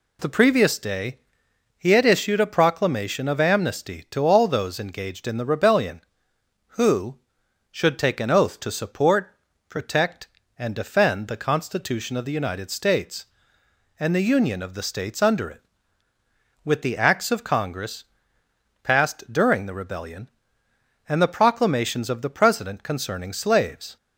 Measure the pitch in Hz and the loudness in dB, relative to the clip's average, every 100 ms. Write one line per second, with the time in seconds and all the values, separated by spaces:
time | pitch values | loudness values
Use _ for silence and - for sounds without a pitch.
0 | _ _ 151 - 254 262 208 - 104 95 | _ _ -4 4 4 6 2 2 -6 -4
1 | 107 135 _ _ _ _ _ _ 175 208 | -6 -10 _ _ _ _ _ _ 4 4
2 | 247 190 - 208 208 - 165 165 190 117 | 6 2 2 0 0 4 4 4 -2 -2
3 | 101 - 135 143 160 208 165 - - 85 | -4 -6 -4 0 2 2 0 -4 -12 -12
4 | - 135 151 208 226 123 92 92 101 95 | -8 -2 4 6 6 0 -2 -6 -10 -8
5 | 95 92 120 113 123 151 208 214 95 85 | -8 -8 -6 -6 -2 2 4 4 0 -10
6 | _ _ _ _ _ _ _ - 233 113 | _ _ _ _ _ _ _ 0 2 2
7 | 104 135 _ _ _ _ _ - 165 139 | -2 -12 _ _ _ _ _ -2 -2 0
8 | 139 - 113 175 156 - - - 110 - | -2 -2 0 2 2 -2 -10 -8 -10 0
9 | 147 202 190 _ _ _ _ 151 - 151 | 2 2 -2 _ _ _ _ -12 -4 -2
10 | 175 - - _ _ _ 120 104 - 202 | -2 -6 -20 _ _ _ -8 -6 -2 2
11 | 190 95 104 113 - 151 - - - 117 | 2 0 -6 -6 -2 -2 -2 -10 -4 -6
12 | - 123 123 151 131 92 95 - 202 165 | -4 -6 -4 -4 -4 -6 -8 -2 0 0
13 | 87 - - _ _ _ _ _ _ _ | -2 -14 -16 _ _ _ _ _ _ _
14 | 156 180 196 269 175 92 92 95 - - | -2 0 2 2 2 -2 -6 -8 -8 -6
15 | 95 - 208 208 90 - _ _ _ _ | -8 0 2 2 -4 -12 _ _ _ _
16 | _ _ _ _ _ _ 151 151 135 107 | _ _ _ _ _ _ -2 0 0 2
17 | 123 - - 233 - 123 95 90 104 - | 2 2 -2 -4 0 -2 0 -6 -10 -10
18 | - _ _ _ _ _ _ _ - 131 | -18 _ _ _ _ _ _ _ 0 2
19 | 151 - - 120 240 123 98 92 90 90 | 2 -4 -6 0 2 0 -4 -10 -8 -10
20 | 82 82 127 _ _ _ _ _ _ _ | -10 -14 -16 _ _ _ _ _ _ _
21 | - 151 175 - 226 233 226 127 117 127 | -4 0 0 4 4 4 0 2 -2 -4
22 | 113 120 135 - 226 - 98 101 - 110 | -4 -4 -6 4 4 4 -8 -10 -8 -6
23 | - 92 90 - 202 220 98 - - - | -6 -6 -8 -6 2 2 2 -8 -18 -20
24 | _ | _